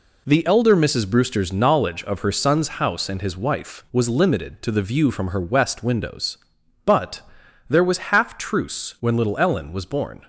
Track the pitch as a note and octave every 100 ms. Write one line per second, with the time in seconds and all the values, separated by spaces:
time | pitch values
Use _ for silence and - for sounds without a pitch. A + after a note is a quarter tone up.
0 | _ _ - D3+ E3+ G#3+ A3+ F#3+ D3+ B2
1 | G2 A#2+ B2 G#2+ F2 F#2+ B2 D#3 F#2+ E2+
2 | - F#2+ G2+ - C#3 D3+ D3 - C#3 E2+
3 | - F#2+ G2 F2+ B2 G#2+ - - _ B2
4 | A#2+ A#2+ F#3+ G#2+ D2 - - G#2+ G2 C3+
5 | C#3+ - F#2+ F#2+ E2+ B2+ B2 - B2 A#2
6 | D#2+ - - - _ _ _ _ - F#3
7 | F#2 - - - - _ - D3+ F3+ F3
8 | - G3+ A#3+ - - G3+ E2 - - -
9 | A#2+ A#2 G#2+ G#2+ F3+ A#2+ D2 F#2 F2 C#3+
10 | G#2 G#1+